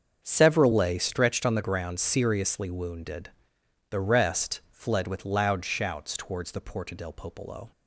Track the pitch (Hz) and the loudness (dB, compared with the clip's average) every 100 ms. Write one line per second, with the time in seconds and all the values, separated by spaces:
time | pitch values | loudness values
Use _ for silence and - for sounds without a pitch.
0 | _ _ - - 156 160 131 110 90 90 | _ _ -8 6 6 8 6 6 2 0
1 | - - 120 - 127 110 98 95 87 90 | -2 2 2 2 0 0 0 -4 -4 -4
2 | - 135 120 104 95 - 98 90 87 85 | -2 0 2 0 -2 -4 -6 -6 -6 -8
3 | 82 80 - _ _ _ _ _ _ 101 | -10 -10 -12 _ _ _ _ _ _ -4
4 | 95 120 90 - - - _ _ - 104 | 4 4 4 0 -6 -8 _ _ -2 0
5 | 92 95 101 101 101 98 90 - 101 78 | 0 -6 -2 0 0 0 -4 -4 -4 -6
6 | - - - 90 87 95 - 98 87 87 | -10 -10 -8 -8 -6 -8 -8 -10 -10 -10
7 | 82 - 85 - - - 117 _ | -12 -10 -14 -12 -12 -12 -14 _